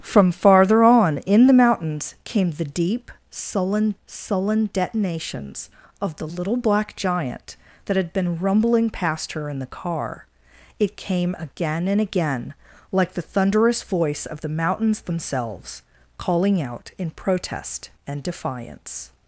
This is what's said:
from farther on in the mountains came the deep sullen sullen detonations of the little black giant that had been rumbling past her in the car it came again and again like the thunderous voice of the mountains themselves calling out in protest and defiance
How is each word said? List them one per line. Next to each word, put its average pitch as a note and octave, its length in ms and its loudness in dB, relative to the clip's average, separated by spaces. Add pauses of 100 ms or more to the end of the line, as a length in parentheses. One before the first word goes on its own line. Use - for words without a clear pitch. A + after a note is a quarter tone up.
from F#3 300 4
farther F#3+ 520 6
on A3 360 6
in G#3+ 260 6
the C4+ 80 6
mountains G#3+ 600 2 (100)
came F3+ 280 0
the D#3 120 -4
deep F3 460 -2 (180)
sullen G#3 680 -2 (100)
sullen G#3 680 -2
detonations F3 960 -4 (320)
of E3 160 -4
the D#3+ 100 -6
little F3 320 -4
black G#3 380 0
giant E3+ 640 -4 (280)
that G3 100 0
had F3+ 160 0
been F3 280 -2
rumbling A3 500 2
past - 440 -4
her D3+ 160 -6
in C#3 100 -6
the B2+ 80 -6
car D3+ 580 -6 (540)
it - 180 0
came F3+ 400 -2
again E3 500 -4
and G3+ 140 2
again D3 540 -2 (360)
like F#3 220 0
the F3+ 80 -4
thunderous G#3+ 600 2
voice D#3+ 420 -2
of D3 160 -12
the D3+ 80 -6
mountains F3+ 520 0
themselves B2+ 840 -6 (340)
calling F#3 440 0
out A#2+ 360 -8
in E3 140 -6
protest - 800 -6 (160)
and C#3+ 160 -8
defiance - 880 -10 (160)